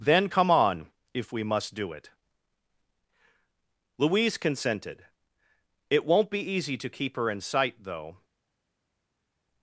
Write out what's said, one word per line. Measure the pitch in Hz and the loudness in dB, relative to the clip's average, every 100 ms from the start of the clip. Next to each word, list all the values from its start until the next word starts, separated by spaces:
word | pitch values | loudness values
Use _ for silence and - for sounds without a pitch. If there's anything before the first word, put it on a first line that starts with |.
"Then | 110 170 196 | 4 4 4
come | 190 180 | 2 4
on | 160 107 85 76 _ _ | 6 4 2 -10 _ _
if | 127 113 | -8 -6
we | 117 | -6
must | 107 107 - | 0 -2 -2
do | 104 98 | -8 -8
it!" | 76 - _ _ _ _ _ _ _ _ _ _ _ _ _ _ _ _ _ _ - | -8 -18 _ _ _ _ _ _ _ _ _ _ _ _ _ _ _ _ _ _ -2
Louise | 151 196 226 - | 2 2 0 0
consented. | 160 139 127 104 - 71 - _ _ _ _ _ _ _ _ | -4 -2 -2 -4 -6 -16 -20 _ _ _ _ _ _ _ _
"It | 147 | 0
won't | 147 180 208 | 4 2 2
be | 202 | -4
easy | 185 190 143 127 | -4 -4 -4 -6
to | 123 - | -8 -6
keep | 139 | -8
her | 135 113 | -4 -4
in | 104 | -4
sight | - 139 131 - | -4 -2 -2 -4
though." | 95 85 78 90 _ _ _ _ _ _ _ _ _ _ _ _ _ _ | -10 -10 -10 -18 _ _ _ _ _ _ _ _ _ _ _ _ _ _